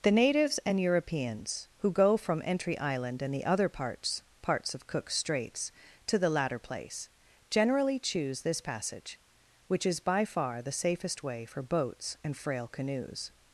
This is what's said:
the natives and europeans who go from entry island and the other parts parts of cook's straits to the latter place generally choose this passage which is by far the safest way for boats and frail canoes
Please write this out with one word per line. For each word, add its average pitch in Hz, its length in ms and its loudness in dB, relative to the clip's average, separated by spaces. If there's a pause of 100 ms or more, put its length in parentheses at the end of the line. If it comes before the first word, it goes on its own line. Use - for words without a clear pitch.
the 208 80 8
natives 277 540 6
and 196 140 2
europeans 160 880 0 (140)
who 208 100 4
go 196 260 6
from 160 260 -2
entry 180 360 -2
island 127 420 -2
and 139 100 -2
the 135 140 -4
other 190 240 2
parts - 540 -6 (180)
parts - 320 -2
of - 140 -12
cook's - 280 -4
straits - 560 -4 (360)
to 220 100 2
the 180 120 4
latter 135 280 0
place - 500 -10 (440)
generally 269 480 2
choose 139 420 -2
this 160 200 -2
passage - 580 -8 (480)
which 185 180 0
is 175 140 0
by 190 260 2
far 123 380 -2
the 135 100 -6
safest 175 500 -2
way 120 220 -6
for 135 180 -8
boats 131 600 -2
and 147 140 -4
frail 127 280 -4
canoes - 680 -6 (200)